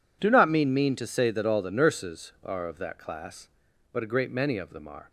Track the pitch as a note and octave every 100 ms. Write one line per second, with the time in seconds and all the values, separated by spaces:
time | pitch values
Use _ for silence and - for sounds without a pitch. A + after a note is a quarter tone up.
0 | _ _ G#3 B3 E3 D#3 C#3+ C3 C#3+ B2
1 | A2+ - A#2+ G#2+ G#2+ G#2+ F#2 G#2+ D#3 -
2 | F#2 D#2+ - _ - F#2 E2+ D#2+ F2 -
3 | - D#2 F2 - - _ _ _ _ B2
4 | A2 B2 B2+ B2 C#3+ A2 E2 D#2 D2+ D2
5 | D#2